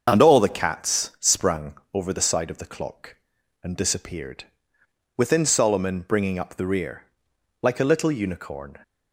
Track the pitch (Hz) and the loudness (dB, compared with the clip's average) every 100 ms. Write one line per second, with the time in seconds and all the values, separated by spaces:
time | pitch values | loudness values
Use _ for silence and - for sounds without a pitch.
0 | - 104 156 135 101 - 85 - - - | 4 6 8 8 4 0 -4 -4 -4 -4
1 | - _ - - 95 80 73 - _ 98 | -6 _ -2 2 0 -2 -8 -16 _ -6
2 | 90 90 - 82 82 - 87 - 67 - | -4 -2 -2 -2 -4 -10 -14 -10 -10 -10
3 | - - _ _ _ _ 90 87 95 107 | -20 -20 _ _ _ _ -10 -4 -4 -4
4 | - 87 67 64 - _ _ _ _ _ | -8 -10 -10 -14 -20 _ _ _ _ _
5 | _ - 120 165 151 - 110 101 92 92 | _ -2 2 2 2 2 2 2 -2 -4
6 | 87 107 98 90 - - 92 95 76 - | -2 0 0 -4 -8 -6 -2 -2 -4 -10
7 | _ _ _ _ _ _ 123 123 135 160 | _ _ _ _ _ _ -2 0 2 2
8 | 160 135 98 87 - 69 71 71 _ _ | 2 -2 -4 -6 -12 -12 -14 -20 _ _
9 | _ | _